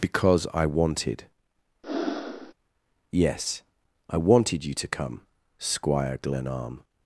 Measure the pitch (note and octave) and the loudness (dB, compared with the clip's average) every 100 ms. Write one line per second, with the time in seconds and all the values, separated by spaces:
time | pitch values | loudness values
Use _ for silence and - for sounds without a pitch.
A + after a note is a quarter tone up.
0 | F#2+ - G2 F2+ - E2 D#2 D2+ E2 D2+ | 0 4 6 6 2 0 2 4 2 2
1 | C2 A#1 - _ _ _ _ _ - - | -4 -6 -12 _ _ _ _ _ -6 -4
2 | - - - - - _ _ _ _ _ | -4 -6 -10 -14 -16 _ _ _ _ _
3 | _ F2+ D#2+ - - - _ _ _ _ | _ 2 2 0 -8 -10 _ _ _ _
4 | - E2 E2+ A#2+ A2 D#2+ D2+ C2+ - - | -4 0 6 6 6 -2 -4 -6 -6 -6
5 | C2+ A#1 _ _ _ _ - - - C#2+ | -6 -8 _ _ _ _ -8 -4 0 0
6 | C2+ C2 C#2 C2+ C2 C2 A#1+ B1+ _ _ | 0 -4 -4 -4 -4 -6 -8 -12 _ _